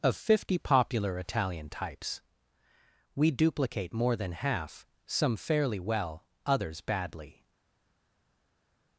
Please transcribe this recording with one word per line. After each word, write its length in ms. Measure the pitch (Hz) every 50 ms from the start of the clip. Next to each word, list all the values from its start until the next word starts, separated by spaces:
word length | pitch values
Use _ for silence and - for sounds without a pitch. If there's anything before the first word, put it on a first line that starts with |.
| -
Of 120 | 135 113
fifty 400 | - - - 214 214 - - 185
popular 600 | 170 _ - 143 127 120 - - 113 101 98 90 90
Italian 500 | 90 - - 117 101 92 90 82 76 73
types 520 | - - 95 85 76 _ - - - - _ _ _ _ _ _ _ _ _ _ _ _ _ _ _ _ _ _ _
we 140 | 135 147 160
duplicate 640 | 139 110 156 160 - - 139 - - 113 92 85 -
more 220 | 113 120 123 120
than 160 | 95 104 90
half, 560 | 85 - - 143 127 90 80 73 - - - _ _ _ _
some 320 | - - - 156 131 113
fairly 420 | - - - 156 151 147 127 110 95
well, 460 | 90 98 110 107 92 82 78 80 _ _ _ _ _
others 380 | - 139 127 101 82 80 -
badly. 640 | - - 104 95 90 82 - 82 76 73 - _ _ _ _ _ _ _ _ _ _ _ _ _ _ _ _ _ _ _ _ _ _ _ _ _ _ _ _ _ _ _ _